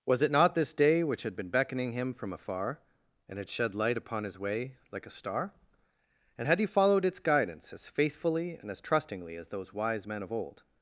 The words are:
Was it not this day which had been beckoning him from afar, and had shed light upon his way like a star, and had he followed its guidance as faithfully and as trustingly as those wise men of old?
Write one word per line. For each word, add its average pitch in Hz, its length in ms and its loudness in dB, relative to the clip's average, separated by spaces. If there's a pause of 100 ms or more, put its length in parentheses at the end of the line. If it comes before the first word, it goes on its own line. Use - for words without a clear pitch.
Was 127 160 4
it 143 100 4
not 165 240 6
this 160 180 0
day 160 300 4
which 143 200 -2
had 101 120 -4
been 95 140 -6
beckoning 127 440 -2
him 123 200 -4
from 101 200 -6
afar, 98 460 -6 (500)
and 98 80 -8
had 101 120 -8
shed 113 260 -2
light 113 220 0
upon 110 260 -4
his 95 160 -10
way 113 380 -4 (140)
like 98 140 -8
a - 60 -16
star, 123 420 -4 (840)
and 120 100 -4
had 165 140 4
he 214 80 2
followed 196 380 4
its 185 140 0
guidance 110 540 0
as - 160 -16
faithfully 160 640 0
and 104 160 -10
as 95 100 -8
trustingly 92 540 -2
as 85 140 -12
those 95 240 -8
wise 107 340 -2
men 104 160 -6
of 95 100 -8
old? 101 320 -8 (180)